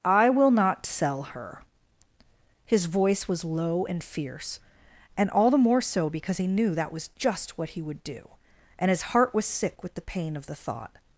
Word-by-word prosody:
"I 205 +7 +6
will 275 +1 +6
not 195 -5 +3
sell 140 -1 -1
her." - - -13 1.0
His 210 -7 +2
voice 195 +3 +1
was 175 -3 -3
low 165 +2 -2
and 175 -3 -6
fierce, 145 -5 -7 0.6
and 200 0 +2
all 220 +6 +5
the 290 - +5
more 250 -1 +5
so 185 -10 0
because 160 +4 -5
he 185 - -2
knew 200 +1 +1
that 160 -1 -3
was 160 -1 -7
just 230 -10 -3
what 160 -1 -6
he 170 - -9
would 150 -2 -10
do, - - -12 0.5
and 180 +1 +2
his 185 -3 +2
heart 250 +1 +4
was 215 -1 +1
sick 200 -4 -2
with 180 0 -11
the 175 - -9
pain 165 -4 -7
of 140 - -12
the - - -9
thought. - - -10
185 Hz, 200 wpm, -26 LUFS, 165-215 Hz, 1.0 s, I